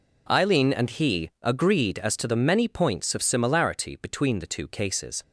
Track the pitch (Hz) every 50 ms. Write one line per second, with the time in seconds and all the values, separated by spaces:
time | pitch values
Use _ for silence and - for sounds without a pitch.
0 | _ _ _ _ _ - 120 143 185 208 196 143 131 135 - 110 123 117 - -
1 | 160 139 98 85 80 - _ _ - 117 123 127 165 190 214 170 120 95 - -
2 | 92 110 - - - 117 117 117 120 151 185 226 240 220 _ - 175 143 95 -
3 | - - - 107 - - - 123 120 123 151 170 160 98 80 - - - 69 -
4 | - - - - 147 135 117 92 82 - - - 76 - - - 104 98 - -
5 | - 58 - - - _